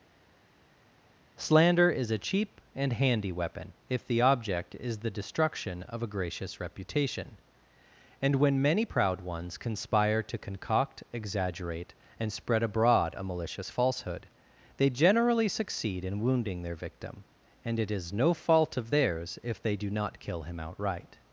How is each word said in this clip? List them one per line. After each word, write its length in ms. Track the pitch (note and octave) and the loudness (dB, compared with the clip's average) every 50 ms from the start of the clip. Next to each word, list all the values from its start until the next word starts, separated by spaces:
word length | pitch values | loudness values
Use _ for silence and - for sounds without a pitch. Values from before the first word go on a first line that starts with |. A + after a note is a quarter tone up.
| _ _ _ _ _ _ _ _ _ _ _ _ _ _ _ _ _ _ _ _ _ _ _ _ _ _ _ - | _ _ _ _ _ _ _ _ _ _ _ _ _ _ _ _ _ _ _ _ _ _ _ _ _ _ _ -12
Slander 520 | - - D#3 D#3 E3 F3 F3 E3+ F3 F3 | 0 4 6 6 6 6 6 6 4 4
is 180 | - - B2+ G#2+ | 4 0 0 -2
a 80 | A2+ | -2
cheap 420 | G#2 - - - G3 G#3+ - _ - _ _ _ | -2 -2 -2 -2 -2 -2 -2 _ -20 _ _ _
and 200 | C3+ C#3 C#3 A#2 | -2 -2 -2 2
handy 380 | G#2 C#3 C3 A#2+ A2 G2 F#2+ | 2 4 4 4 2 0 -2
weapon 420 | F2 F2 E2+ E2 - F2 F2 F2+ - _ _ _ | -2 -2 -2 -4 -4 -8 -12 -12 -16 _ _ _
if 140 | B2+ B2 - | -4 -4 -2
the 160 | - A#2+ A2+ | 0 2 4
object 540 | A#2+ C3 C3+ B2 A2 G#2+ F#2 F2 F2 - - - | 4 4 4 2 0 -2 -2 -2 -4 -6 -12 -8
is 200 | - B2 A2+ G#2 | -6 -6 -6 -4
the 120 | A2 A#2 | -4 -4
destruction 720 | F#2+ G#2+ - - - - D#3+ D3+ - - - G#2 F2+ F2 F2 | -4 -4 -8 -6 -2 0 0 0 -2 -6 -8 -6 -6 -8 -8
of 180 | - - A2+ | -8 -6 -6
a 60 | A#2 | -6
gracious 520 | G#2+ G2+ G2 F2+ E2+ - - G2 F#2 - - | -4 -4 -4 -4 -4 -4 -6 -8 -10 -8 -8
reputation; 800 | G#2+ - - - F#2 - - D3 C#3+ C3 - - F2+ - - - _ _ _ _ _ _ _ _ _ _ - - - - - _ | -10 -8 -8 -10 -12 -4 -2 0 0 0 -2 -6 -10 -10 -14 -20 _ _ _ _ _ _ _ _ _ _ -20 -20 -20 -20 -8 _
and 180 | - C#3 C#3+ | 0 2 4
when 220 | C3 C#3 C#3 C#3 C3+ | 4 4 4 4 4
many 240 | C3+ C#3+ E3 G#3 | 2 2 2 2
proud 380 | A#3 - - C3+ G#2+ F#2+ F#2 F2+ | 0 0 2 2 2 2 2 0
ones 380 | F2+ F2+ E2+ E2 F2 F2+ - | -4 -6 -4 -4 -6 -8 -10
conspire 640 | - - A#2 A2 G2 - - - G#2+ G#2 G#2+ G#2+ A2 | -6 -4 -4 -4 -4 -4 0 2 2 4 4 2 0
to 160 | G#2+ - - | -2 -4 -8
concoct, 680 | G#2+ - G2+ G2 F#2+ - - A2 A#2 C#3 - - - - _ | -8 -6 -8 -8 -8 -4 0 2 2 2 0 -6 -20 -16 _
exaggerate, 800 | - A#2+ G#2+ G2+ F#2+ G2+ F#2 F2+ E2+ F#2 F2+ E2+ E2 E2 F2+ - - _ - - - | -8 -8 -6 -2 0 0 0 0 -2 -4 -4 -4 -4 -6 -6 -10 -14 _ -20 -20 -8
and 140 | - A2+ G#2+ | -4 -4 -4
spread 320 | - - - - A#2+ A2 A2+ | -4 -6 -2 0 2 2 2
abroad 500 | G#2+ G2 A2 A2 A#2+ A#2+ G2+ E2 E2 - | 0 2 4 4 6 6 4 4 0 -4
a 60 | - F#2+ | -6 -6
malicious 460 | F#2+ F2+ F2 E2+ D#2+ - - F#2+ - | -6 -4 -4 -6 -6 -6 -8 -10 -6
falsehood, 580 | - - B2 C3 B2+ - - G2+ F2 F2+ - - _ _ _ _ _ _ - - - | -2 0 0 0 0 -2 -6 -6 -6 -6 -10 -16 _ _ _ _ _ _ -20 -20 -2
they 100 | - C3+ | 2 2
generally 600 | C#3 B2+ B2 D3+ F3+ G#3+ A#3 A#3+ A#3+ A#3 A#3 A3+ G3 | 2 4 6 6 6 6 6 4 4 4 2 2 0
succeed 560 | - - G#3+ - - - - G#2+ F#2 F2+ F2 | 0 -4 -6 -6 -6 -4 -2 -2 -2 -2 -2
in 160 | F#2 G2+ G#2 | -2 -2 0
wounding 400 | G#2+ B2 C3 B2+ A2 G2+ F#2 F2 | 2 2 2 2 0 -2 -4 -4
their 140 | F2 E2+ E2+ | -4 -6 -6
victim, 500 | E2+ F2+ E2 - _ - F#2+ - F#2+ G2 _ _ _ _ _ _ _ _ | -6 -6 -10 -8 _ -12 -12 -12 -14 -18 _ _ _ _ _ _ _ _
and 140 | A#2 A#2 A2+ | -2 0 0
it 120 | A2 G2 | 0 0
is 220 | G#2+ G2 F2 E2+ G2 | -2 -4 -4 -4 0
no 180 | G#2 B2+ E3 | 2 2 2
fault 460 | E3+ - - - E3 D#3+ D#3+ - - | 2 0 2 4 4 4 4 2 -2
of 160 | C3 A2+ A2+ | -6 -2 0
theirs 480 | C#3 D3+ C#3 G2 E2+ E2 E2+ - - - | 2 2 2 2 0 -2 -4 -8 -10 -8
if 180 | - A#2+ A2 - | -6 -6 -6 -2
they 160 | - A2+ G#2 | -2 -2 0
do 140 | G2 G#2 G2+ | 0 -2 -2
not 300 | G#2 G#2+ G#2 - - - | -2 -2 -2 -4 -6 -8
kill 240 | - - F#2 E2+ D#2 | -8 -6 -6 -6 -6
him 160 | E2 E2+ E2 | -6 -6 -6
outright. 580 | D#2+ D#2+ F#2 - G#2 G2+ F2+ F2 - - - - _ _ | -8 -8 -6 -4 -2 -2 -2 -4 -8 -16 -20 -20 _ _